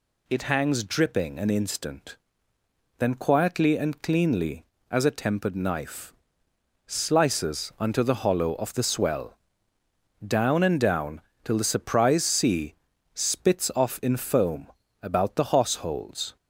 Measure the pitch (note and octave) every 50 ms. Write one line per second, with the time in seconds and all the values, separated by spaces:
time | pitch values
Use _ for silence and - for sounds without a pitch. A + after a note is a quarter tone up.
0 | _ _ _ _ _ _ B2+ B2 - - C#3+ C3+ C#3 D3 C#3+ B2 G#2+ F#2+ - D3+
1 | D#3+ D#3 - G2+ E2+ D2+ C#2 D2+ G2+ G#2 G#2 G#2 G#2+ G#2 - - - D2+ C#2 C#2
2 | _ - - _ _ _ _ _ _ _ _ _ _ _ _ _ _ _ _ _
3 | B2 A#2+ B2+ - - - C#3+ C#3+ E3+ F3+ - - D#3+ D3+ D#3 A#2+ C3+ D#3 D3+ _
4 | - - D#3+ E3 F3 E3 B2 F2+ E2 D#2 C#2+ D#2 _ _ _ _ _ _ A#2+ B2+
5 | B2+ D3 - - - G#2+ G#2 G2+ - G#2 F2+ F#2+ F#2 F#2+ F2 D#2+ C#2+ - - -
6 | - - _ _ _ _ _ _ _ _ _ _ _ _ _ _ _ - - -
7 | - - D#3 D#3+ E3 C#3 - - F#2+ D#2 D2+ - - - _ _ G#2+ A2 A2 B2+
8 | A#2+ B2 C3 A2+ - G#2 F#2 F2 E2 E2 D#2+ - G#2+ - - B2+ A#2+ - - -
9 | G2+ E2 D2+ C2+ B1 - - _ _ _ _ _ _ _ _ _ _ _ _ _
10 | _ _ _ _ A2 G2+ A#2 A2 A2+ B2+ D3 E3+ F#3 F#3 F3 D3 B2 G#2 F2 D#2+
11 | D2 D2 D#2 D#2+ _ _ _ _ _ - A2+ A2 G#2+ - - G#2 _ - - A#2
12 | A2+ B2+ D3 E3+ - - - - - B2 F#2 E2 D2+ D2+ _ _ _ _ _ _
13 | _ _ _ - - - - _ _ F#3 F3+ - - - - B2+ C3 A#2+ - -
14 | - B2+ B2+ A#2+ - - - B2+ G2 E2+ D#2 C#2+ E2+ - - _ _ _ _ _
15 | - G2 F2+ F2+ F#2+ G2+ _ - D3 - - C#3 A#2+ - - - - E2+ D2+ B1
16 | G1+ G1+ - - - - - _ _